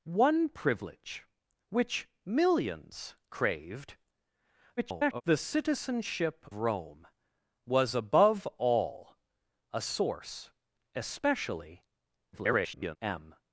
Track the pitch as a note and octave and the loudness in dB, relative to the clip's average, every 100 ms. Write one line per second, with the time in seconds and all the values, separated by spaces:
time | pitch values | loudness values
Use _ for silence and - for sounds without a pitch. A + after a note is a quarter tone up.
0 | - F3+ C4+ D#4+ D#4+ - C#3 A2 F2+ - | -4 4 4 4 0 0 0 0 -4 -12
1 | - - _ _ _ _ _ A3 A#3+ - | -14 -16 _ _ _ _ _ -2 -2 -4
2 | - _ - B3 F4+ D#4+ A2 D#2+ - - | -8 _ -4 2 4 2 0 -6 -12 -16
3 | - - _ - A2+ D#2+ D#2+ A#2+ C#3+ - | -16 -18 _ -2 0 0 -8 -12 -14 -20
4 | _ _ _ _ _ _ _ - A3+ - | _ _ _ _ _ _ _ -6 -4 0
5 | C#4+ B2 E3+ D3+ - D4+ D4+ D4 - A#3+ | 0 0 2 2 2 -2 0 -2 -2 -4
6 | - - E3 - - G#2 A2+ G2+ D#2 D2+ | -4 -2 -2 -2 -14 -2 0 0 -6 -18
7 | E2+ _ _ _ _ _ - C3 B2+ B2 | -20 _ _ _ _ _ 2 2 4 0
8 | G#2+ D#3 G#3 G#3 - - B2 A#2+ E2 - | 4 6 6 4 -6 -2 2 2 0 -6
9 | - _ _ _ _ _ _ A2+ - - | -18 _ _ _ _ _ _ -6 -6 -2
10 | E3 D#2 - - - _ _ _ _ - | -2 -2 -10 -16 -18 _ _ _ _ -10
11 | - - C#4+ C#4 - E2+ D#2+ E2+ _ _ | -8 -2 0 0 -4 -6 -8 -20 _ _
12 | _ _ _ - G2+ A2 F2 - F#2 D2+ | _ _ _ -2 2 2 0 -4 -6 -4
13 | G#2+ E2+ D#2 - _ | -4 -4 -10 -20 _